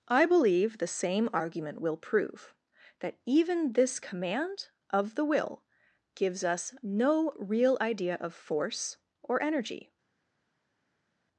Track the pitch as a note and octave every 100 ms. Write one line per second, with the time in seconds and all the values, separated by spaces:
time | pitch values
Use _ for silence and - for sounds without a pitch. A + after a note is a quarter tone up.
0 | - B3 E4 F4+ A#3 F3 G#3+ A3 E3+ -
1 | F3+ G3 A3+ E3 D#3+ E3+ D3+ D3 E3 D#3+
2 | - G#3+ - - - _ _ _ - _
3 | F3+ - - C#4+ E4 E4+ D4+ A3 B3+ -
4 | - F3+ F3+ A3 F4 G4 - _ _ G3
5 | G#3 - D4+ C#4+ - - _ _ _ _
6 | _ - F#3+ F#3 F3+ F3 - C4 G3+ G3+
7 | C4 D#4 D#4+ - G3 A3 B3+ C4 A3 A3
8 | F3 F3 E3+ - - D3+ E3+ - - -
9 | _ _ - B3 D4+ D#4 A3 - - _
10 | _ _ _ _ _ _ _ _ _ _
11 | _ _ _